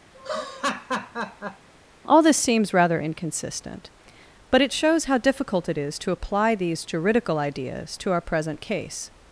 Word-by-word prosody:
All 310 +2 +9
this 315 -5 +6
seems 225 -6 +3
rather 175 -3 +4
inconsistent; 155 +1 -7 0.6
but 260 0 +7
it 275 -4 +4
shows 315 0 +3
how 270 0 +2
difficult 245 - 0
it 155 - -3
is 145 +1 -5
to 190 - -4
apply 210 +5 +1
these 170 -6 -3
juridical 180 -1 0
ideas 145 -2 -6
to 195 - -3
our 170 -1 +1
present 155 -3 -4
case. - - -7
180 Hz, 135 wpm, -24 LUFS, 160-245 Hz, 0.6 s, All